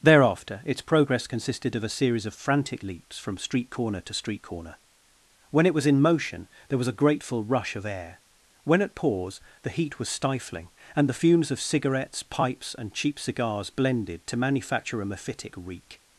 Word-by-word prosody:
Thereafter 150 -5 +7
its - - -2
progress 140 -6 +3
consisted 120 +1 -4
of 115 - -2
a 110 - -3
series 120 -2 +1
of 110 - -6
frantic 140 -3 -1
leaps 95 -4 -11
from 100 -3 -7
street 125 +4 -2
corner 110 -6 -3
to - - -13
street 105 -3 -4
corner. 85 -2 -12 0.7
When 160 +4 +6
it 185 - +6
was 150 -2 +1
in 140 -2 +6
motion, 160 0 +3 0.2
there 135 - +1
was 125 0 -1
a 125 - 0
grateful 145 -6 +2
rush 125 0 -1
of 105 0 -8
air; 90 -5 -9 0.4
when 165 +6 +5
at 200 - -2
pause, 95 - -2 0.2
the - - -6
heat 160 -4 -2
was - - -4
stifling 120 - -3 0.3
and 145 -2 +4
the 125 - -3
fumes 165 -3 +5
of 135 - -2
cigarettes, 140 -4 -1
pipes, 125 -1 -2
and 110 -6 -11
cheap 145 -1 -1
cigars 105 -5 -3
blended 120 -10 -1
to 120 - -3
manufacture 130 -3 -1
a - - -5
mephitic 100 -2 -8
reek. 90 -1 -14
125 Hz, 185 wpm, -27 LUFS, 105-145 Hz, 0.7 s, Thereafter